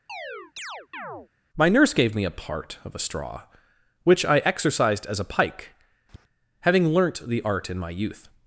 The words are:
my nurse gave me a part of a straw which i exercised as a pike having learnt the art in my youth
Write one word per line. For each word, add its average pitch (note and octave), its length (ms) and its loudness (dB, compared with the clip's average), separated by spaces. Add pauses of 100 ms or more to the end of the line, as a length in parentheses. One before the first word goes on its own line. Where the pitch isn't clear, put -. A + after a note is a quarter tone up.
(1500)
my D#3+ 140 4
nurse C4+ 240 6
gave A2+ 220 2
me G2+ 100 -2
a F2 60 -2
part - 520 -12
of - 120 -16
a - 40 -12
straw C2+ 440 -8 (640)
which - 200 6
i D3 140 4
exercised C3+ 680 0
as G#2 160 -6
a F#2+ 40 -4
pike - 500 -4 (880)
having F3+ 280 4
learnt E3+ 380 2
the A#2 160 0
art G2 280 -2
in F#2 80 -4
my E2+ 120 -6
youth F#2 380 -6 (180)